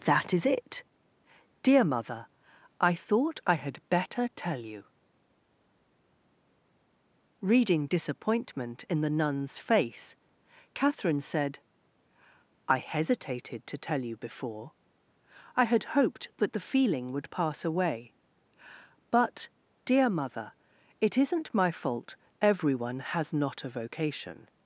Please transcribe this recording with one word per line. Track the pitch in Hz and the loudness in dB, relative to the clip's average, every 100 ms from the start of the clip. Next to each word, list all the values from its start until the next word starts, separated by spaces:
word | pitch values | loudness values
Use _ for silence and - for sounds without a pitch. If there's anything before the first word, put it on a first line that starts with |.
That | - 143 - | 4 2 2
is | 180 | 2
it, | 175 - _ - - _ _ _ _ - _ _ | 2 0 _ -10 -10 _ _ _ _ -20 _ _
dear | - 269 | 6 6
mother. | 185 123 113 117 113 _ _ - - _ | 6 2 -2 -10 -12 _ _ -20 -20 _
I | 175 | 2
thought | 175 - 214 302 - | 2 2 2 2 -2
I | - | 0
had | 160 139 135 _ | 0 -2 -10 _
better | 170 175 - 240 | 0 0 -4 -4
tell | - 180 135 | -4 -6 -6
you." | 113 104 - _ _ _ _ _ _ _ _ _ _ _ _ _ _ _ _ _ _ _ _ _ _ _ _ _ | -8 -12 -16 _ _ _ _ _ _ _ _ _ _ _ _ _ _ _ _ _ _ _ _ _ _ _ _ _
Reading | 185 240 214 160 143 | 2 2 4 2 2
disappointment | 175 - 139 - 226 - - 120 120 - | -2 -2 -4 -2 -2 -4 -8 -8 -8 -4
in | 160 | 0
the | 151 | 0
nun's | 151 151 139 139 - | 0 0 -2 -6 -10
face, | - 226 117 - - - _ _ _ - _ | 0 0 0 -8 -18 -18 _ _ _ -20 _
Catherine | - 277 - 185 143 | -2 -2 0 -2 -2
said," | - 160 143 - _ _ _ _ _ _ _ _ _ _ - | -2 -2 -2 -6 _ _ _ _ _ _ _ _ _ _ 0
I | 131 | 0
hesitated | - 151 160 254 - 123 - 117 | 0 -2 0 0 0 -6 -6 -10
to | - 147 | -8 -10
tell | - 147 | -2 -2
you | 120 113 | -2 -8
before. | 113 - 123 107 123 _ _ _ _ _ _ - - | -10 -8 -8 -8 -14 _ _ _ _ _ _ -20 -6
I | - | 0
had | 226 233 - 285 | 2 2 2 2
hoped | 254 - - _ | 2 0 -16 _
that | 214 | -2
the | 202 - | -2 -2
feeling | 269 262 139 123 | 2 2 0 -2
would | 135 - | -6 -6
pass | - 160 143 | -4 -2 -2
away; | 170 165 180 117 120 _ _ _ _ _ - - - _ _ | -4 0 0 -2 -10 _ _ _ _ _ -20 -20 -20 _ _
but, | 233 - - - _ _ _ - | 2 2 -2 -10 _ _ _ 2
dear | 262 254 | 4 4
mother, | 175 135 120 104 _ _ _ _ _ | 2 -2 -6 -10 _ _ _ _ _
it | 220 254 | 2 2
isn't | 269 339 311 | 2 0 0
my | 214 180 | 2 2
fault; | - 139 120 - - _ _ | 0 -4 -4 -6 -20 _ _
everyone | 208 190 151 131 120 131 | 2 4 2 0 -2 -6
has | - 170 156 | -4 -4 -2
not | 151 143 - | 0 -2 -4
a | 135 | -8
vocation." | 120 117 - 156 - 92 80 - _ | -8 -8 -4 -4 -4 -10 -14 -20 _